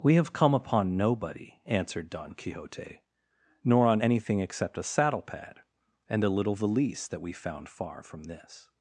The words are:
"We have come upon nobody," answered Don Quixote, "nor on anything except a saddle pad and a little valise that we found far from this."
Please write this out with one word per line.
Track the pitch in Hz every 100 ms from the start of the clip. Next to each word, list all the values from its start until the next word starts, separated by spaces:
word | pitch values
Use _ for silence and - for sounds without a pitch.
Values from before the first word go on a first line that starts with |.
"We | 143
have | 165 151
come | - 151
upon | 135 - 113 95 92
nobody," | 104 117 82 85 - _
answered | - 104 - 87 82
Don | 82 78
Quixote, | - 92 82 76 - - - _ _ _ _ _ _
"nor | 127 120 117
on | 107
anything | 117 117 - 104
except | 95 - 90 -
a |
saddle | - - 147 120
pad | - - 85 - _ _ _ _ _
and | 107
a | 104
little | 98 101
valise | 101 107 113 143 - -
that | 85
we | 85
found | - 87 73 80
far | - 87 73
from | - 82
this." | 78 80 - - _ _